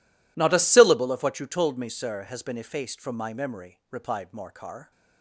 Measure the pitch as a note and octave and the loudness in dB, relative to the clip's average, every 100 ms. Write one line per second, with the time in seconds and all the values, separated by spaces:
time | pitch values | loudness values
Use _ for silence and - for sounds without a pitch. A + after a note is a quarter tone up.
0 | _ _ _ - D#3+ F3 - B3 A3 C3 | _ _ _ -2 2 4 6 8 8 6
1 | B2+ B2+ C#3+ - C#3 F3+ D#3+ B2+ A#2+ - | 2 -2 -4 -4 -8 -2 -2 -2 -8 -8
2 | B2 G2+ F#2 B2 - A#2+ A2 D3+ B2 - | -8 -8 -10 -12 -8 -10 -8 -8 -8 -10
3 | C#3 A#2 A2 A2+ C#3 G#2+ F2+ _ _ B2 | -10 -8 -8 -6 -8 -8 -16 _ _ -12
4 | - G#2+ F#2 A2+ F#2 - F#2+ A2 D3 _ | -6 -6 -6 -14 -14 -14 -14 -14 -18 _
5 | _ _ | _ _